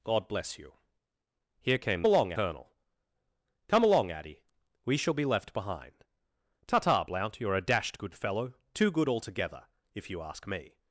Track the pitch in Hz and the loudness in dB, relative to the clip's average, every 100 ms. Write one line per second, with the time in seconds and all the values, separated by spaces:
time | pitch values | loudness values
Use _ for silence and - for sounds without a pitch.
0 | - 110 95 101 - - 73 _ _ _ | 2 0 0 -6 -6 -12 -16 _ _ _
1 | _ _ _ _ _ _ 120 127 - 90 | _ _ _ _ _ _ -2 -2 0 2
2 | 220 196 98 85 95 73 - _ _ _ | 4 4 2 0 -2 -4 -16 _ _ _
3 | _ _ _ _ _ _ - 214 226 180 | _ _ _ _ _ _ 0 4 6 4
4 | 92 78 78 78 _ _ _ _ - 143 | 2 -6 -12 -18 _ _ _ _ -2 0
5 | - 147 143 110 - 110 98 82 62 _ | 0 0 2 0 -2 -8 -6 -8 -10 _
6 | _ _ _ _ _ _ - 233 180 107 | _ _ _ _ _ _ 0 2 4 2
7 | 82 92 107 - 107 95 92 117 - - | 2 -2 -2 -2 0 0 2 0 0 -8
8 | 101 - 104 101 123 - _ - 214 160 | -12 -6 -4 -2 -4 -10 _ 0 2 2
9 | 143 113 - 95 87 65 - _ _ 104 | 0 -2 -4 -6 -6 -8 -20 _ _ -16
10 | - 87 80 - - 92 65 _ _ | -10 -10 -10 -12 -8 -10 -10 _ _